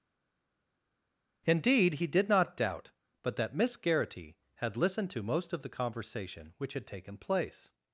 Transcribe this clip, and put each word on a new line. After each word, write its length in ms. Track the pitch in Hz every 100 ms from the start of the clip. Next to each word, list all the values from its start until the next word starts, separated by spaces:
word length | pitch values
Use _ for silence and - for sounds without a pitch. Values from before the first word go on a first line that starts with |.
| _ _ _ _ _ _ _ _ _ _ _ _ _ _
Indeed 500 | - 165 220 269 180
he 120 | 147 165
did 220 | 170 202
not 280 | 202 180 -
doubt 340 | 107 85 - _ _ _
but 140 | 127 120
that 180 | 110
Miss 220 | 139 240 -
Geraghty 600 | 170 160 117 - 78 - _ _
had 200 | 120 104
listened 340 | 180 190 190
to 120 | 190
most 300 | 101 147 180
of 100 | 156
the 60 | 131
conversation 840 | - 123 113 - 117 95 85 78 _
which 160 | 139
had 120 | 139 104
taken 300 | 101 92 98
place. 560 | - 190 110 - - _ _